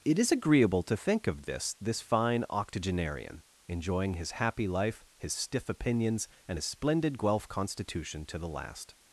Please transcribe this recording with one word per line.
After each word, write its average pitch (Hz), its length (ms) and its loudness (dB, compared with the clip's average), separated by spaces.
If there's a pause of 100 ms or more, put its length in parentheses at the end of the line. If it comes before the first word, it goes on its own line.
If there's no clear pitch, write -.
It 156 140 4
is 240 140 4
agreeable 139 520 6
to 107 140 0
think 214 300 0
of 73 160 -2
this 67 360 -4
this 110 220 -2
fine 117 480 2
octogenarian, 85 920 -2 (240)
enjoying 90 480 0
his 85 160 -6
happy 113 360 -2
life, 95 380 0 (140)
his - 120 -6
stiff - 380 -4
opinions, 113 580 0 (200)
and 90 100 -4
his 78 80 -4
splendid 151 560 0
Guelph 104 300 2
constitution 87 760 -6
to 87 120 -8
the 82 80 -6
last. 67 480 -10 (180)